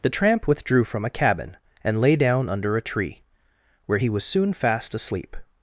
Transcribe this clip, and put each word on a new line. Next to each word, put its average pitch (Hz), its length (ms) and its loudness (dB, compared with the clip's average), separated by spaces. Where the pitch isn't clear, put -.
The - 80 0
tramp 214 380 0
withdrew 127 360 2
from 107 220 -4
a 120 40 -4
cabin 92 480 0
and 110 180 0
lay 143 140 4
down 127 340 2
under 101 260 -2
a 113 60 0
tree, - 400 -6
where 101 140 0
he 123 120 0
was 104 160 -2
soon 190 280 0
fast 113 420 -2
asleep. - 420 -6